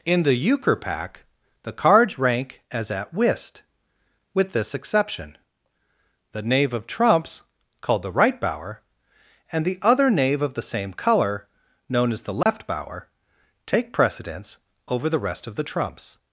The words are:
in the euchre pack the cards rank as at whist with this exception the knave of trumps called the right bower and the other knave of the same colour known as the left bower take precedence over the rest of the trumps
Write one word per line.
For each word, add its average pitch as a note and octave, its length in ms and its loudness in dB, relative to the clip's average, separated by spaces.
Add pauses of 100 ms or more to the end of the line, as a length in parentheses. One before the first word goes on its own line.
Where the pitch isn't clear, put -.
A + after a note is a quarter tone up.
in F3 200 2
the D3 100 4
euchre D#3 440 2
pack E2+ 480 -8 (380)
the A2 100 -10
cards G#3 440 4
rank B2+ 440 0 (100)
as A2+ 180 -4
at G2 240 -6
whist G3 500 -2 (720)
with F#3+ 200 0
this A2 200 -2
exception C3 640 -4 (960)
the G#2+ 100 -6
knave B2+ 320 2
of A2+ 140 -4
trumps F#3 540 0 (400)
called A2 220 0
the F#2+ 80 -6
right E3 280 2
bower E2+ 420 -6 (680)
and D#3+ 140 -2
the F#3 160 -2
other B3+ 280 4
knave C#3 320 2
of C3+ 120 -2
the A2+ 80 -4
same G2 320 -6
colour G#2+ 560 0 (400)
known B2 240 2
as G#2+ 80 -6
the G2+ 120 -8
left G3+ 320 -2
bower D#2 440 -8 (560)
take A#3+ 260 -2
precedence G2 680 -2 (280)
over B2+ 220 -2
the D3+ 100 0
rest F#2+ 280 -6
of G#2+ 100 -8
the - 80 -4
trumps - 540 -6 (140)